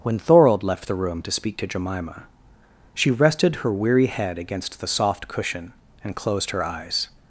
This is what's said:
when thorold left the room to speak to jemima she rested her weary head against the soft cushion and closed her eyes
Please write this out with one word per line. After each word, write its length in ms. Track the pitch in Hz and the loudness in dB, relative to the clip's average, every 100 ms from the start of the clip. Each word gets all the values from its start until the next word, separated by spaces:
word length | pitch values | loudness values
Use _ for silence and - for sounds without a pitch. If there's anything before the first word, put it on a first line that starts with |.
when 140 | 120 113 | -2 -4
thorold 460 | - 170 143 101 | 8 8 8 4
left 240 | 98 92 - | 0 -4 -4
the 80 | |
room 260 | 95 92 85 | -4 -2 -4
to 100 | 92 | -6
speak 260 | - 110 101 | -6 -6 -6
to 100 | 98 | -6
jemima 560 | 95 90 92 82 - - _ - - _ _ - | -4 -4 -6 -8 -12 -20 _ -20 -20 _ _ -14
she 160 | - 143 | -2 0
rested 460 | 120 151 156 180 151 | 4 2 4 0 0
her 140 | 120 | -2
weary 360 | 101 110 127 131 | 0 2 4 2
head 320 | - 98 87 | 0 -6 -6
against 400 | 87 95 - - | -8 -8 -8 -10
the 80 | 92 | -6
soft 400 | - 104 98 - | 0 0 -2 -6
cushion 460 | - - 87 85 - _ - | -6 -6 -8 -12 -20 _ -14
and 120 | 104 | -10
closed 340 | 95 113 101 - | -6 -4 -2 -4
her 140 | 98 | -4
eyes 460 | 82 85 - - - _ _ | -4 -6 -8 -6 -6 _ _